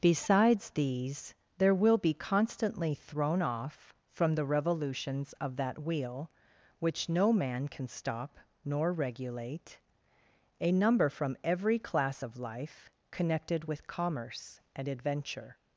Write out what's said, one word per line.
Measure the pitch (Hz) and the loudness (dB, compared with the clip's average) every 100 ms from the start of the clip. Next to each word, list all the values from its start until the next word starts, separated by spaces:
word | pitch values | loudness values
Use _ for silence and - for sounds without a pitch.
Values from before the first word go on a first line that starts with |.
Besides | 175 165 - 196 226 220 - | 6 4 4 6 6 4 0
these | - 139 127 127 139 - - _ _ | -2 0 0 -4 -6 -12 -20 _ _
there | 190 | 4
will | 190 220 226 | 6 4 4
be | 165 | 2
constantly | 151 - 196 226 - 214 - 165 | 0 0 2 2 0 -4 -2 -2
thrown | 143 - 147 147 180 | -2 -4 -2 0 2
off | 151 117 135 - - _ _ | 0 -2 -6 -10 -20 _ _
from | - 160 | 0 2
the | 151 | 2
revolutions | 139 147 151 165 143 127 - 135 139 | 0 0 0 -2 -2 -4 -4 -4 -6
of | - 139 127 | -6 -6 -2
that | 131 - | -4 -4
wheel | 151 160 123 123 165 _ _ _ _ _ | -4 -4 -4 -6 -10 _ _ _ _ _
which | 165 - - | -2 -2 -2
no | 165 208 | 2 4
man | 220 135 123 143 | 4 2 -2 -4
can | - 127 | -6 -8
stop | - - 117 131 - _ _ | -6 -6 -6 -8 -14 _ _
nor | 143 143 165 | -6 -2 -2
regulate, | 175 131 120 127 120 120 151 - - _ _ _ _ _ _ _ _ | 0 -4 -4 -6 -6 -6 -8 -12 -20 _ _ _ _ _ _ _ _
a | 165 | 2
number | 185 208 233 147 | 4 6 4 2
from | - 139 135 | 2 -4 -2
every | 160 180 208 226 | -2 0 0 0
class | - 160 135 139 | 0 0 0 -4
of | 120 123 | -8 -8
life | 120 113 147 - - _ _ | -8 -8 -10 -12 -20 _ _
connected | - 170 160 - 165 156 | -2 0 0 -2 -4 -2
with | 151 - | -6 -6
commerce | - 175 143 117 - - - _ - | -4 -2 -2 -6 -12 -14 -20 _ -8
and | 135 | -6
adventure. | 131 143 147 - - 113 - _ | -2 -2 -2 -4 -10 -12 -20 _